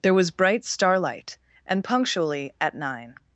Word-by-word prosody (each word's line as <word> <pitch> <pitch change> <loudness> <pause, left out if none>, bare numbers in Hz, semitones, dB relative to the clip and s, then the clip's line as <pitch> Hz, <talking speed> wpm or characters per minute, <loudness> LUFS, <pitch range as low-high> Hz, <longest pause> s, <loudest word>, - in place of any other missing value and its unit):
There 190 -1 +5
was 185 -3 +4
bright 190 +8 +2
starlight, 185 -1 0 0.3
and 190 +1 -1
punctually 170 - -1
at 155 -1 0
nine. 130 -3 -8
185 Hz, 145 wpm, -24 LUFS, 145-190 Hz, 0.3 s, There